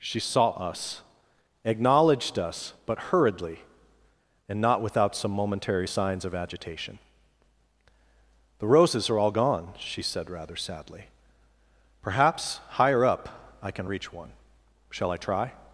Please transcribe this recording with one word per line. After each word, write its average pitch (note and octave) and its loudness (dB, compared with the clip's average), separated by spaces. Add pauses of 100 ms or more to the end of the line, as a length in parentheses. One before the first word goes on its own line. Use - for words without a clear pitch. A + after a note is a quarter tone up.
She - -6
saw A#2 2
us, - -10 (600)
acknowledged B2+ 4
us, E2+ -8 (140)
but - -4
hurriedly, F#2 2 (920)
and G2+ -4
not A2+ 2
without G#2 0
some G#2+ -4
momentary G2+ -2
signs F#2+ -4
of F2+ -6
agitation. F2 -10 (1600)
"The G#2+ -4
roses C#3 6
are A2 2
all G#2 4
gone," G2+ 0
she - -10
said E2 -6
rather D#2+ -12
sadly. D#2+ -12 (920)
"Perhaps, C#3 0 (100)
higher B2+ 4
up, - -2
I G2 -8
can F#2+ -8
reach F#2+ -6
one F2 -16 (580)
shall F2+ -2
I F2 -2
try?" G#2+ -4 (200)